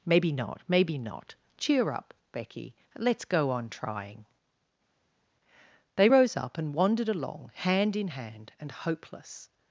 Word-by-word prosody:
"Maybe 170 -1 +5
not, 125 -7 -5
maybe 180 -4 +3
not. 115 -5 -11 0.2
Cheer 280 -4 +2
up, - - -9 0.2
Becky, - - -10 0.2
let's 240 0 0
go 155 -7 +2
on 120 -2 -4
trying." 105 0 -9 1.7
They 195 +2 +8
rose 255 0 +7
up 130 +5 -6
and 155 -2 -4
wandered 220 +8 +2
along, 150 -7 -5
hand 195 +3 +1
in 205 -2 -2
hand 110 - -11
and 145 -2 -10
hopeless. 165 +4 -8
165 Hz, 135 wpm, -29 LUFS, 125-200 Hz, 1.7 s, They